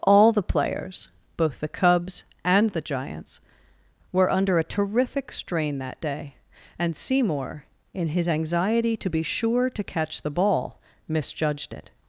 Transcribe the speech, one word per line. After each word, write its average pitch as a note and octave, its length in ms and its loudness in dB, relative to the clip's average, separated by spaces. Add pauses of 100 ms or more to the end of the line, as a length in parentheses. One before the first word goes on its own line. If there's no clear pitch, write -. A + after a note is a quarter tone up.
All G3+ 280 8
the G#3+ 120 0
players, - 680 -2 (280)
both D#3+ 220 0
the D#3 80 -4
Cubs F3+ 560 0 (200)
and G3+ 280 4
the E3 120 -4
Giants, D3+ 580 -8 (720)
were F#3 180 4
under F#3+ 280 2
a D#3+ 60 2
terrific A3+ 680 -2
strain D3+ 460 -2
that C3 220 -8
day, D3 340 -6 (440)
and E3+ 180 0
Seymour, D3+ 680 -2 (300)
in E3+ 140 -2
his E3 200 0
anxiety F3+ 680 0
to F#3+ 140 -4
be D#3+ 120 0
sure A#3+ 480 0
to G#3 140 -6
catch - 380 -4
the D#3 80 -2
ball, E3+ 500 0 (280)
misjudged D3+ 680 -2
it. - 160 -14 (180)